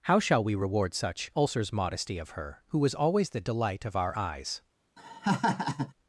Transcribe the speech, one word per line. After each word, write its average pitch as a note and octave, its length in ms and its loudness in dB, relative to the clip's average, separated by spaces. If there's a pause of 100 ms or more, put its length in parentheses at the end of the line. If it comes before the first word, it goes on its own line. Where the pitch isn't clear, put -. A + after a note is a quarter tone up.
How F#3+ 140 6
shall C3+ 240 4
We G#2+ 120 2
reward G2 400 0
such - 400 -4
ulcers C3+ 360 2
modesty F#2 460 -2
of E2 140 -8
her, D2 380 -10
who D#3 100 0
was C#3+ 160 4
always E3+ 340 2
the A2 120 -6
delight A2 440 -2
of G2 100 -6
our F2+ 220 0
eyes? D#2 460 -6 (1400)